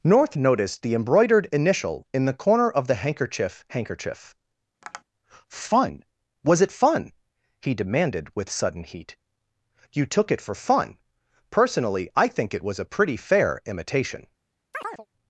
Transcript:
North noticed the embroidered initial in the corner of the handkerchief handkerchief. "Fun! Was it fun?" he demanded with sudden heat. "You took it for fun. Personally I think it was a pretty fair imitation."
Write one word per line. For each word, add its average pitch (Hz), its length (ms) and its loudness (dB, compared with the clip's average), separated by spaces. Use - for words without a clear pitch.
North 247 320 4
noticed 127 480 0
the 113 140 -2
embroidered 185 520 4
initial 147 640 -2
in 131 100 0
the 131 100 0
corner 226 380 2
of 135 160 -2
the 127 80 2
handkerchief 120 760 -4
handkerchief. - 600 -8
"Fun! - 560 0
Was 165 200 4
it 190 100 4
fun?" - 400 2
he 135 140 -2
demanded 101 580 -2
with 98 160 -6
sudden 85 360 -6
heat. - 320 -18
"You 147 140 -2
took 208 260 0
it - 80 0
for 101 160 -8
fun. - 440 -2
Personally 110 640 0
I 214 140 4
think 117 240 -4
it 87 100 -6
was 98 160 -6
a 98 60 -6
pretty 170 320 -2
fair 117 480 0
imitation." 110 640 -6